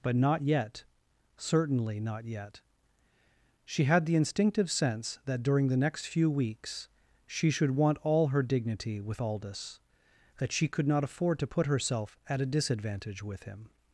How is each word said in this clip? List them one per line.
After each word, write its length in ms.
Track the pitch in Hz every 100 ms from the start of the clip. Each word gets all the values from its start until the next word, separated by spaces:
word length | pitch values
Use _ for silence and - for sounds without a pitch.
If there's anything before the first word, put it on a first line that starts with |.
But 140 | 127
not 260 | 123 135 160
yet 420 | 143 151 110 - - _ _ _ _ _
certainly 580 | - 160 156 127 110 104
not 260 | 110 110
yet. 360 | 113 107 101 - _ _ _ _ _ _ _ _ _ _
She 200 | - -
had 200 | 135 175
the 100 | 160
instinctive 540 | 165 147 - 208 208 180
sense 500 | - 139 113 113 -
that 180 | - 127
during 240 | 120 139 135
the 100 | 131
next 300 | 147 - -
few 220 | 165 160
weeks 580 | 143 117 110 - - - _ _ _
she 240 | _ - 165
should 220 | - 143
want 260 | 131 151 147
all 240 | 151 156 156
her 160 | 139
dignity 560 | 127 131 113 107 117 104
with 220 | 101 107
Aldous, 580 | 117 107 101 98 - - _ _ _ _ _ -
that 120 | 135
she 160 | - 156
could 200 | - 147
not 160 | 147
afford 360 | 139 - 175 160
to 80 | 139
put 220 | - 143
herself 500 | 135 - 117 107 _ -
at 140 | 135
a 40 | 135
disadvantage 760 | 151 143 113 110 101 110 98
with 200 | 104 98
him. 260 | - 101 107 _ _